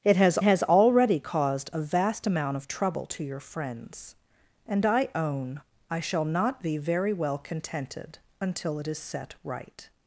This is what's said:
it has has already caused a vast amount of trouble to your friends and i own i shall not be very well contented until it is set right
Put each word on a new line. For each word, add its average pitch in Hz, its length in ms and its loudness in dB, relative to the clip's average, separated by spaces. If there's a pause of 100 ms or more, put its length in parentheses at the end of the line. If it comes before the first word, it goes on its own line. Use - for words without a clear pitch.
it 202 140 6
has 180 260 6
has 196 200 4
already 220 560 6
caused 139 520 -2
a 160 80 -4
vast 180 460 0
amount 147 320 0
of 135 100 -8
trouble - 400 -4
to - 160 -8
your 139 160 -8
friends - 760 -10 (520)
and 202 180 0
i 240 280 2
own 139 480 -4 (280)
i 165 100 -4
shall 156 260 -2
not 185 380 0
be 156 160 -2
very 170 360 0
well 151 240 -2
contented - 840 -8 (200)
until 175 400 -4
it 147 80 -6
is 156 120 -4
set - 440 -10
right - 460 -12 (180)